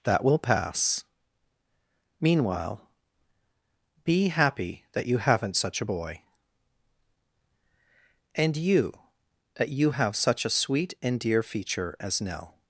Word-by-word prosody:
"That - - +2
will 140 +4 +5
pass. - - +1 1.2
Meanwhile, 120 - 0 1.1
be 180 +4 +3
happy 140 - 0
that - - -2
you 125 0 +1
haven't 100 -2 +2
such - - +1
a - - -2
boy." 85 -2 -6 2.1
"And 155 0 +1
you 185 +4 +2 0.6
that - - -1
you 150 +2 +2
have 105 -7 -1
such 120 +2 +2
a 115 - -2
sweet 140 +9 +1
and 125 -1 -1
dear 115 -1 +2
feature 95 -5 -5
as 95 -2 -1
Nell." 95 -5 -9
125 Hz, 120 wpm, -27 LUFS, 100-155 Hz, 2.1 s, will